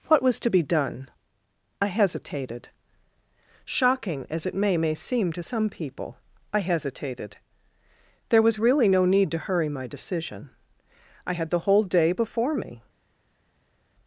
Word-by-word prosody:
What 310 -4 +5
was 255 -3 +3
to 235 - +2
be 185 -5 +4
done? 140 -4 -1 0.7
I 200 - +3
hesitated. 145 - -2 1.0
Shocking 230 - 0
as 160 +2 -4
it 185 - -3
may 195 -2 +2
may 160 -1 0
seem 210 0 -1
to 175 - -6
some 220 +3 -1
people, 150 -9 -9 0.3
I 210 - +2
hesitated. 145 - -4 0.9
There 225 -1 +7
was 225 -1 +3
really 240 +1 +4
no 185 -1 +4
need 195 +1 +4
to 165 - -1
hurry 170 -2 -1
my 130 -3 -6
decision. 160 - -6 0.8
I 180 - 0
had 165 -2 -3
the 175 -1 +1
whole 200 +4 +4
day 175 -3 +3
before 230 +7 -1
me. 120 - -7
180 Hz, 145 wpm, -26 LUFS, 155-215 Hz, 1.0 s, There